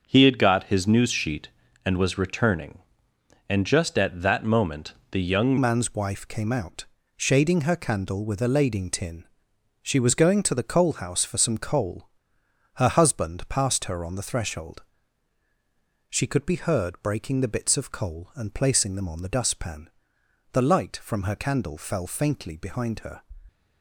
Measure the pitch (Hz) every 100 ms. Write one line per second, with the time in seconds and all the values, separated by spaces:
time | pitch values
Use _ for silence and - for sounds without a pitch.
0 | _ 131 135 123 104 95 - 98 95 113
1 | 120 - 80 76 - _ _ _ - 90
2 | 92 98 90 - 120 85 71 - _ _
3 | _ _ _ _ - 101 92 143 170 113
4 | 98 87 95 117 110 113 92 76 - -
5 | _ 95 90 95 123 135 123 117 - 107
6 | 98 98 - - 107 127 85 - - _
7 | _ _ - 139 156 180 147 175 - 104
8 | 92 98 107 98 123 139 139 104 90 -
9 | 87 82 - _ _ _ _ _ - 139
10 | 120 - 165 208 - 123 - 170 175 -
11 | 90 90 - 107 - 110 - 147 92 -
12 | - _ _ _ _ _ _ - 180 -
13 | 160 - 82 87 - - 135 - - 87
14 | 85 95 - 127 107 - 80 - - _
15 | _ _ _ _ _ _ _ _ _ _
16 | _ - 127 143 - 180 - 147 87 -
17 | 104 107 - 135 127 104 - - - -
18 | 90 80 90 - 107 - 135 123 101 95
19 | 92 80 92 127 113 - 90 78 80 _
20 | _ _ _ _ _ 131 127 180 92 -
21 | - 110 92 101 - 139 90 78 - 98
22 | 87 - 147 139 - 78 - - 117 110
23 | - - _ - - _ _ _